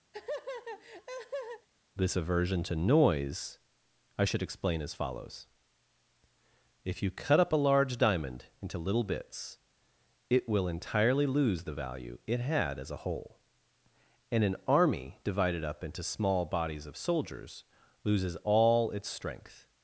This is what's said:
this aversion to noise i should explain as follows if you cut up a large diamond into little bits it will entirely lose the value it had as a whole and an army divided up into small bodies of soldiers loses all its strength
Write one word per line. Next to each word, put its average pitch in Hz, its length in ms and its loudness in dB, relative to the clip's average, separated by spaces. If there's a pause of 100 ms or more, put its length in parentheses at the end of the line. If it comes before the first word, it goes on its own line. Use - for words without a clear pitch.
(2000)
this 92 180 -2
aversion 90 480 0
to 85 120 -4
noise 87 840 2 (600)
i 101 60 4
should 98 180 -2
explain 85 380 -2
as 73 120 -6
follows 62 540 -8 (1400)
if 98 180 -2
you 98 80 2
cut - 280 2
up 175 140 2
a 151 100 4
large 139 360 4
diamond 80 480 2 (140)
into 92 180 -6
little 101 260 0
bits - 540 -6 (680)
it 123 200 2
will 101 180 2
entirely 113 580 2
lose 131 380 2
the 76 120 -6
value 64 520 -6
it 120 160 0
had 113 380 0
as 71 100 -8
a 76 160 -8
whole - 360 -6 (920)
and 113 120 4
an 95 140 2 (100)
army 135 580 2
divided 90 400 2
up 76 180 -4
into 80 220 -6
small 95 420 0
bodies 80 400 -2
of 73 100 -12
soldiers 87 680 -4 (400)
loses 95 400 2
all 113 480 4
its - 160 -6
strength - 580 -10 (180)